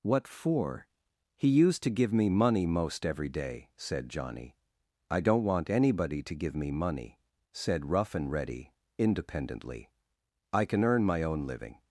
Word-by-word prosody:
"What 135 0 +1
for?" 150 - -2 0.5
"He - - +1
used 160 +6 +6
to 135 - +2
give 125 -1 +1
me 110 -2 +4
money 105 0 +4
most 85 -2 -1
every 75 -1 -3
day," - - -7
said 65 -3 -6
Johnny. 60 -1 -9 0.5
"I 90 +2 +1
don't 110 +3 +4
want 90 -6 0
anybody 90 - +2
to - - -8
give - - -5
me 75 -1 -4
money," 75 -3 -4 0.3
said 80 -4 -2
Rough 100 +3 0
and 75 -5 -3
Ready, 65 -5 -6 0.2
independently. 85 - -3 0.6
"I 105 +2 +3
can 105 -1 +1
earn 120 -1 +4
my 85 -4 +1
own 80 -3 -3
living." 65 -2 -10
90 Hz, 160 wpm, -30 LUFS, 70-110 Hz, 0.6 s, used